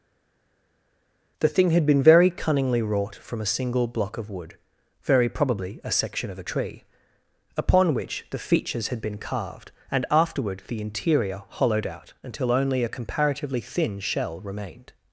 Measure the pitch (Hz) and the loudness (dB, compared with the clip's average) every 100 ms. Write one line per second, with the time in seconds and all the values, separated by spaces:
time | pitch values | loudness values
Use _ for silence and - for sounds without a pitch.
0 | _ _ _ _ _ _ _ _ _ _ | _ _ _ _ _ _ _ _ _ _
1 | _ _ _ _ 151 - 185 165 147 143 | _ _ _ _ 0 4 4 4 4 6
2 | 135 165 180 175 - 139 131 120 110 104 | 8 8 6 0 0 0 2 0 0 0
3 | 101 - - 110 107 - 127 123 120 117 | -2 -8 -10 -6 -4 -2 -2 0 -2 -2
4 | 98 - 107 95 82 - _ _ _ _ | -4 -4 -8 -8 -10 -16 _ _ _ _
5 | - 131 120 - 139 104 95 110 127 - | 0 2 2 0 0 0 -4 -8 -4 -4
6 | 104 - 110 95 87 143 104 - _ _ | -2 -6 -8 -8 -6 -4 -4 -8 _ _
7 | _ _ _ _ _ - - 185 180 123 | _ _ _ _ _ -2 4 4 4 0
8 | - - - 127 - 175 - 120 107 117 | -2 -10 -8 -10 0 0 0 -6 -4 -4
9 | 110 104 - 123 95 - - _ - 131 | -4 -6 -6 -4 -4 -10 -18 _ -4 -4
10 | 131 151 165 - 110 95 - 113 107 - | 2 2 2 -2 -4 -6 -6 -6 -6 -4
11 | 170 147 101 98 - - 127 107 98 85 | 0 2 0 -4 -12 -2 2 2 -2 -8
12 | - _ 127 - 127 123 135 131 117 - | -18 _ -14 -4 0 2 2 0 -2 -4
13 | 117 - 147 139 139 127 - - 139 101 | -6 0 0 0 -4 -4 -4 -2 -2 -2
14 | - - 110 85 101 101 98 - 123 _ | -4 -4 -4 -6 -8 -6 -8 -12 -20 _
15 | _ | _